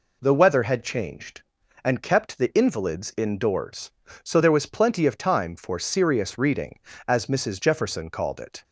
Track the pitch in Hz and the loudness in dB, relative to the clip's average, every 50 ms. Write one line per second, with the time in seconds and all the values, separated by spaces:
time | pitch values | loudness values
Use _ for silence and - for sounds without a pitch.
0 | _ _ _ _ 127 135 139 139 180 190 147 131 113 104 131 117 - - - 123 | _ _ _ _ 2 2 6 6 6 6 6 4 0 0 -2 -4 -4 -6 -6 -6
1 | 101 76 69 - - - _ - _ _ _ _ _ _ _ - - 127 131 - | -6 -6 -10 -14 -18 -20 _ -20 _ _ _ _ _ _ _ -4 -2 -2 -2 -2
2 | - - 175 214 - - - - 127 - _ 214 247 254 156 113 95 87 80 87 | 0 2 2 2 2 -2 -2 -2 -2 2 _ 2 2 2 0 -2 -4 -4 -4 -4
3 | 101 - _ - 110 107 104 95 120 110 95 82 58 - - - - - _ _ | -10 -10 _ -4 -4 -4 -4 -2 -2 -2 -2 -2 -4 -8 -12 -16 -16 -18 _ _
4 | _ - - - _ - - 170 156 165 151 147 - - - - 214 240 226 - | _ -20 -20 -20 _ 2 2 4 6 6 4 4 0 -4 0 2 2 2 2 2
5 | 160 139 - - - 185 180 117 90 82 87 - - - 92 85 - - - 196 | 0 0 0 0 -2 0 0 0 0 -4 -8 -12 -8 -6 -6 -6 -4 -4 0 0
6 | 185 165 139 110 98 - - - 131 147 131 - 76 60 - _ _ - - - | 2 2 2 0 -2 -4 -4 -2 0 0 0 -2 -6 -8 -12 _ _ -20 -20 -12
7 | - - 123 120 - - 135 131 - 117 95 92 - 156 156 - 110 95 - 92 | -2 0 0 0 2 -2 -4 -2 -2 -6 -6 0 0 0 2 2 -4 -6 -6 -8
8 | 80 80 - - 87 71 67 64 60 - - - _ _ | -8 -8 -6 -6 -4 -6 -6 -8 -14 -16 -16 -20 _ _